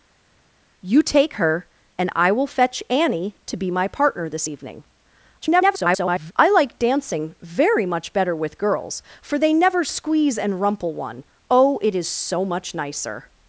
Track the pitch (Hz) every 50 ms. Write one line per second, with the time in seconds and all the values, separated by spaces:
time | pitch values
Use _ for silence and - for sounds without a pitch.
0 | _ _ _ _ _ _ _ _ _ _ _ _ _ _ _ _ - 180 214 294
1 | 320 - - 294 285 311 - - 185 160 160 175 - _ _ _ _ _ _ -
2 | 185 185 - - 175 185 208 240 277 269 - - 254 254 - - - _ 254 277
3 | 330 302 196 165 180 208 - _ _ - - 170 190 185 180 180 185 202 - -
4 | 285 294 - 185 170 160 147 160 - 160 147 - 143 120 82 - - _ _ _
5 | _ _ _ _ _ _ _ _ - 320 330 359 359 392 392 - 180 170 185 196
6 | 175 180 175 180 151 160 - - 285 381 415 370 294 240 - _ 240 233 262 285
7 | - - 185 156 156 160 175 _ - 165 170 180 302 415 466 320 196 180 175 165
8 | - - _ 202 185 180 170 156 151 156 - - 208 208 185 139 - 92 - -
9 | _ - - - - - 294 277 302 311 311 320 359 370 370 359 311 - - -
10 | - 302 320 311 302 285 233 220 - 208 190 180 196 202 214 202 - 170 151 151
11 | 143 117 117 120 - _ _ _ _ _ 254 254 262 277 285 - - 220 185 185
12 | 160 - - - - - 180 170 190 190 175 185 - - - 165 147 143 147 -
13 | - 117 107 117 - _ _ _ _